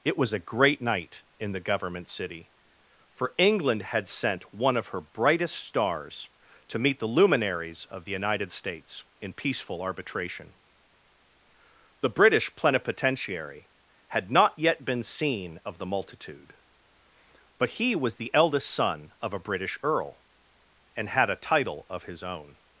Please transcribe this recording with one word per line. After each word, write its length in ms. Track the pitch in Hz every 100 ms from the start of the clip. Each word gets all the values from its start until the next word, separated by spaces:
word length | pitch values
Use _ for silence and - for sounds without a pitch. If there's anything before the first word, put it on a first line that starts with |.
It 140 | 151 165
was 160 | 120
a 60 | 101
great 420 | - 113 139 147
night 400 | 120 101 85 - _ _
in 120 | 104
the 80 | 95
Government 500 | 90 101 92 90 87
city, 400 | - 92 85 - _ _ _ _ _ _
for 240 | - 127 -
England 460 | 190 214 139 110
had 240 | - 113 95
sent 440 | - 117 92 -
one 240 | 98 131
of 120 | 123 -
her 140 | 95
brightest 540 | 78 - 127 165 170
stars 720 | - - 127 101 82 73 - - _ - - -
to 100 | 113
meet 180 | 135 131
the 80 | 113
luminaries 760 | 127 196 135 104 87 82 82
of 200 | - 95
the 80 | 90
United 380 | 95 101 104 98
States 520 | - 98 82 - - - _
in 140 | 98
peaceful 480 | - 143 131 - 87
arbitration. 720 | 92 92 - 98 90 - 80 - _ _ _ _ _ _ _ _ _ _ _ _ _ _
The 80 | 127
British 460 | 147 214 143 -
Plenipotentiary 1120 | - 156 131 - - 135 131 - 87 73 71 - _ _ _ _
had 240 | 113 95
not 220 | 147 208 -
yet 260 | 160 165
been 200 | 135 123
seen 560 | 113 - 151 113 90 80
of 120 | - 85
the 80 |
multitude 680 | 92 98 92 - - 71 67 - _ _ _ _ _ _ _ _ _ _
but 180 | 123 -
he 180 | 247
was 200 | 196 123
the 180 | - 113
eldest 380 | 147 165 143 -
son 400 | - 107 78 76 _
of 140 | 110
a 40 | 98
British 380 | 98 95 92 -
Earl, 400 | 147 147 73 - _ _ _ _ _ _ _
and 120 | - 104
had 220 | 131 110
a 60 |
title 500 | 92 - 156 120 76 -
of 140 | 92
his 180 | - 85
own. 320 | 92 87 73 71 _ _